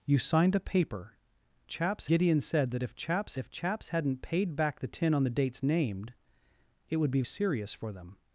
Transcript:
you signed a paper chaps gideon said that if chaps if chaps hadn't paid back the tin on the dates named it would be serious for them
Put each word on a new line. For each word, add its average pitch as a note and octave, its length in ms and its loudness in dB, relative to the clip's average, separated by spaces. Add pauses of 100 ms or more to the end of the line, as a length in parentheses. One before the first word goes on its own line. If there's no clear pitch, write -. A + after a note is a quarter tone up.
you C#3 120 4
signed F3 380 4
a G3 40 2
paper A2 580 -2 (500)
chaps - 420 -4
gideon E3 340 4
said C3+ 300 0
that B2 120 -2
if B2 120 -6
chaps F3+ 440 -4
if - 120 -8
chaps - 400 -6
hadn't C#3+ 320 0
paid F3 340 -2
back D3+ 260 -2
the C3 80 -4
tin D#3+ 260 0
on C#3 100 4
the B2+ 60 2
dates C3 340 0
named B2 500 0 (760)
it D#3+ 80 0
would D3+ 140 2
be C3+ 120 2
serious B2 500 -2
for A2 200 -8
them F#2 240 -12 (180)